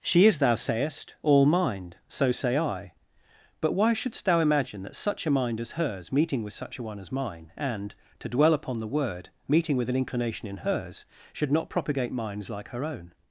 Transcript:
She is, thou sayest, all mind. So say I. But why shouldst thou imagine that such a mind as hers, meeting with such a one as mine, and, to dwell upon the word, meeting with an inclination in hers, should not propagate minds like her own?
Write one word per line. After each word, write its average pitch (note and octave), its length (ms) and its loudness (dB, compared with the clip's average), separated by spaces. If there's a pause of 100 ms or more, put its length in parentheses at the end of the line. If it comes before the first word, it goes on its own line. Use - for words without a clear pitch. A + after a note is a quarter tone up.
She F3+ 220 6
is, F#3+ 140 6
thou B2+ 160 4
sayest, B2 640 -4
all C#3+ 240 6
mind. B2 520 0 (100)
So C3 240 0
say B2 260 0
I. F#2+ 360 -4 (680)
But E3 140 0
why G#3+ 180 2
shouldst - 320 -4
thou E3+ 140 4
imagine D3 420 2
that - 140 -10
such - 320 -4
a D3+ 40 2
mind A#2+ 300 0
as A#2+ 120 -8
hers, G#2+ 380 -4
meeting C#3 300 0
with G#2 120 -6
such - 260 -10
a B2 40 -6
one G#2+ 160 -6
as F#2 120 -10
mine, F2+ 440 -6
and, A2 380 -4 (240)
to - 120 -8
dwell D3 260 4
upon C3 240 -4
the A2 80 -4
word, A2 420 -4 (180)
meeting D3 300 2
with B2 120 0
an B2 60 0
inclination A#2+ 520 -2
in G2 100 -6
hers, F#2+ 480 -4 (280)
should C3+ 180 -2
not D#3 180 0
propagate C3+ 420 -2
minds G#2 380 -4
like G#2 200 -8
her B2 140 -6
own? G#2 300 -8 (160)